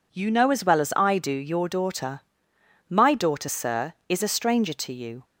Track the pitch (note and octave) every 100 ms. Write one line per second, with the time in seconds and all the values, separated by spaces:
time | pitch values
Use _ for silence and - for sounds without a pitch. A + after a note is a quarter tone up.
0 | _ F3+ G3+ A3+ C4 C#4 F#3 D#3 D3 -
1 | G3 G3 C#3 C#3 C#3+ E3+ F3 F#3 F#3 -
2 | C3 C#3 _ _ _ _ _ _ _ F3
3 | C4 C#4 E3+ D3 C#3 - B2+ A#2 C#3+ -
4 | _ F3+ G#3 - A#3 A#3+ G3+ D3 - B2
5 | A#2 A#2 - _